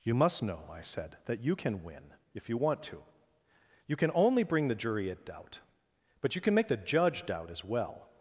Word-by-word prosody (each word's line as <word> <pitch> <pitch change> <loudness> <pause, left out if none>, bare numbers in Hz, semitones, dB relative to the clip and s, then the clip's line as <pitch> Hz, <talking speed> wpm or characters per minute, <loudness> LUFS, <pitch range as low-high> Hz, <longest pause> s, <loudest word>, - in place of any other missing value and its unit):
"You 115 +1 +1
must 155 +4 +4
know," 85 -8 -4
I 85 +1 -13
said, - - -9
"that 115 -2 -3
you 160 +10 +1
can 105 - -3
win 70 -4 -16 0.2
if - - -13
you 115 - 0
want 150 +2 +1
to. - - -11 0.8
You 150 - -1
can 160 +1 +3
only 230 +7 +6
bring 160 -6 +2
the 115 - +1
jury 105 -4 -2
at 90 - -12
doubt, - - -14 0.6
but - - 0
you 185 - -3
can 210 +2 +4
make 225 0 +5
the - - +1
judge 170 +3 +2
doubt 80 +1 -5
as 85 +1 -9
well. 120 +4 -4
120 Hz, 220 wpm, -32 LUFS, -, 0.8 s, only